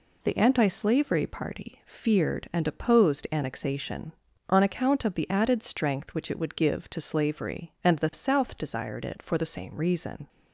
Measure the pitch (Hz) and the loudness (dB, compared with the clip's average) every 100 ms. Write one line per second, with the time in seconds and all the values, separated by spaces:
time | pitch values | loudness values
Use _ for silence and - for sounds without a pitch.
0 | _ _ - 196 233 262 208 - 208 254 | _ _ -4 2 4 4 2 2 2 2
1 | 294 165 147 - 143 - - - - - | 2 0 -2 -6 -8 -8 -14 -16 -20 -4
2 | 233 208 143 139 - 170 156 - - 233 | 2 4 4 -2 -4 -2 -2 -2 4 6
3 | 180 143 - 156 131 - - 139 - 76 | 6 2 -2 -2 -2 -4 -4 -4 -6 -8
4 | 156 - _ _ - 190 196 - 262 277 | -10 -16 _ _ 2 4 4 2 0 2
5 | 214 185 - 196 226 247 - - 147 139 | 0 -2 -2 0 2 0 -2 -2 -2 -2
6 | - 160 - - 156 - 156 160 - - | -6 -8 -6 -4 -4 0 0 0 -6 -8
7 | - 156 151 151 104 - 165 _ 180 160 | -4 0 0 -2 -6 -8 -10 _ 2 4
8 | 160 - - 277 254 - - 113 113 113 | 0 -2 0 0 0 -6 -6 -6 -6 -6
9 | 127 - - 160 160 - 92 - 170 175 | -8 -10 -4 -2 -2 -4 -8 -2 0 0
10 | - - 147 _ _ | -4 -10 -16 _ _